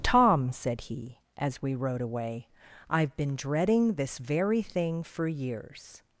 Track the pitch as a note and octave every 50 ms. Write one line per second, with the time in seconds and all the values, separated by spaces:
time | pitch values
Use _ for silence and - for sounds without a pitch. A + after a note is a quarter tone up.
0 | - - - B3 B3 A3+ F3+ C#3+ C3 B2+ B2+ - - B2+ A#2+ - - - A2+ B2
1 | A#2+ A#2+ A#2 _ _ _ _ - C#3+ C#3+ B2+ - - C3+ C3+ B2 C3 C3 B2+ B2
2 | B2 A2+ A#2 A#2+ A#2 A#2 A#2 A#2 A#2 _ _ _ - - - - - - D#3+ D#3+
3 | D#3 C#3+ - - D3 C#3+ C#3 C3 - C#3 D3 D#3 F3+ G3 A3+ A#3 A#3 A3+ G3+ C#3
4 | C#3 C3 - - B2 B2 D3 D#3+ F#3+ G3+ A3 A#3 G3+ - - F3+ E3+ E3 E3 E3+
5 | D#3+ - - - E3 D#3+ D#3+ C#3+ C3 B2+ A#2+ G#2+ - - - - - - - -
6 | _ _ _ _